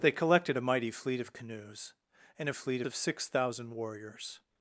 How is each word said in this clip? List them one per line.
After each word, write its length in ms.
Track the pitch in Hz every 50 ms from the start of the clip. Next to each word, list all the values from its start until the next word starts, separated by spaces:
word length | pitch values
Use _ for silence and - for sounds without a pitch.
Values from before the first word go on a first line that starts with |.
They 100 | - 151
collected 460 | 143 - 170 160 175 175 175 - 131
a 40 | 127
mighty 280 | 123 127 127 127 117 113
fleet 320 | 107 - - 135 127 123
of 100 | 120 -
canoes 600 | - - 120 113 113 107 104 107 104 - - - _ _ _ _ _ _ - - _ -
and 100 | 160 143
a 40 |
fleet 320 | 135 - - 135 131 123 120
of 100 | 135 -
six 340 | - - 170 156 - - -
thousand 420 | - 135 127 123 117 117 120 113
warriors. 680 | 117 113 113 110 107 104 107 107 104 - - - - - _ _ _ _